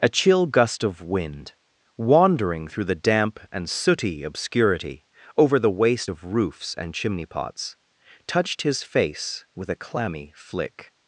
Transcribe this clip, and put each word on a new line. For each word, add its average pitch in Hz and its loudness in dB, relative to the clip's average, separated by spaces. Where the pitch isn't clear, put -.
A 123 4
chill 185 4
gust 120 2
of 87 -2
wind, 80 -4
wandering 113 4
through 104 -4
the 85 -2
damp 110 2
and 90 -8
sooty 95 -2
obscurity 80 -2
over 143 6
the 110 4
waste 110 2
of 90 -8
roofs 104 -2
and 82 -8
chimney 92 -4
pots, - -10
touched - -2
his 143 -2
face - -4
with 90 -8
a 90 -2
clammy 80 -8
flick. - -8